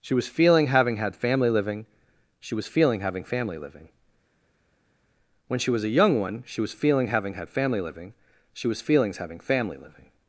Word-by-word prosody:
She - - -5
was 125 -1 +1
feeling 165 -2 +5
having 130 -4 +3
had 105 -3 -4
family 125 0 +1
living, 105 -1 -2 0.5
she - - -8
was 110 - -5
feeling 140 -11 +2
having 95 -2 -4
family 120 -8 -4
living. 75 - -15 1.6
When 125 - -2
she 125 +1 -1
was 115 -3 0
a 110 - -2
young 155 - +5
one 105 +5 -6
she 120 - -8
was 110 - -3
feeling 140 -4 +1
having 100 -4 -2
had - - -10
family 135 -6 -1
living, 85 +4 -11 0.4
she - - -5
was 110 0 -3
feelings 145 -11 +2
having 85 -2 -11
family 125 -7 -1
living. - - -23
115 Hz, 185 wpm, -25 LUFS, 100-130 Hz, 1.6 s, feeling